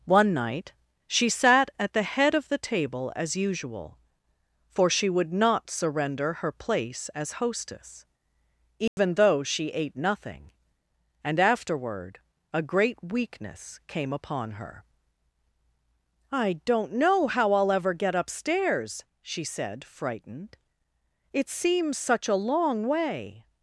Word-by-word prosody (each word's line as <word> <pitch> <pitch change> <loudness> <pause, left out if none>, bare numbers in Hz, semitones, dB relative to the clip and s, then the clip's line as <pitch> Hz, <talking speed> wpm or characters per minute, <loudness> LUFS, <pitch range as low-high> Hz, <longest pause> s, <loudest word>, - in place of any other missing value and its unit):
One 200 +3 +6
night, 120 -7 -4 0.3
she 240 - +4
sat 255 +4 +7
at 200 - -2
the 220 - +2
head 280 +9 +3
of 310 -4 +1
the 285 - 0
table 140 - -3
as 160 +1 -2
usual; 140 - -5 0.7
for 185 -2 +3
she 195 +3 +3
would 180 -2 0
not 220 +4 +2
surrender 150 -2 -2
her 160 -1 -4
place 120 -3 -4
as 150 0 -6
hostess, 240 -2 -6 0.7
even 200 -4 +1
though 195 -7 +5
she 155 +3 -1
ate 150 -4 -5
nothing, 135 - -4 0.7
and 150 +4 -1
afterward 125 - +1 0.3
a 160 +1 0
great 200 +10 +2
weakness 240 - -7
came 145 -6 -4
upon 135 -6 -6
her. 105 - -14 1.5
"I 200 - -1
don't 225 -5 +1
know 335 - +4
how 235 -5 +2
I'll 200 -1 +4
ever 190 -1 +1
get 185 +1 -1
upstairs," 300 - -1 0.2
she - - -6
said, - - -6
frightened; 155 - -10 0.8
"it 275 -1 -1
seems 350 -6 0
such 235 -2 0
a 200 -2 +3
long 255 - 0
way!" 200 - -3
190 Hz, 130 wpm, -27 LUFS, 150-240 Hz, 1.5 s, sat